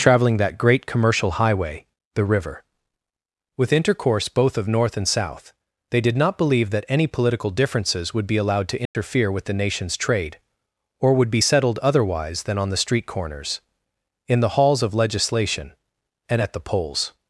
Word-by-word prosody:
Traveling 125 -4 +5
that 100 -2 -1
great 120 +2 +3
commercial 115 -5 +2
highway, 95 -9 -1 0.3
the 105 - +1
river, 100 -4 -2 0.9
with 130 0 0
intercourse 150 - +2
both 130 +1 +1
of 110 -3 -3
North 115 0 +1
and 100 -3 -2
South, - - -2 0.4
they 120 - +2
did 120 0 +1
not 155 +8 +1
believe 130 - +2
that 105 -1 -2
any 150 +4 +2
political 120 -5 -1
differences 100 -7 -1
would 110 -3 -2
be 110 - 0
allowed 100 -2 0
to - - -4
interfere 120 -2 -2
with 95 - -6
the 100 -1 -3
nation's 95 -4 -2
trade, - - -2 0.6
or 130 0 +5
would 125 -4 +2
be 115 - +2
settled 120 -2 +3
otherwise 90 - 0
than 105 -1 -4
on 100 0 -1
the 95 -1 +1
street 120 -2 -1
corners, 75 -6 -6 0.7
in 120 -1 +3
the 115 +2 0
halls 140 -1 +5
of 110 -3 -1
legislation, 110 -1 0 0.6
and - - +1
at - - -3
the - - -8
polls. - - -3
115 Hz, 175 wpm, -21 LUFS, 100-125 Hz, 0.9 s, Traveling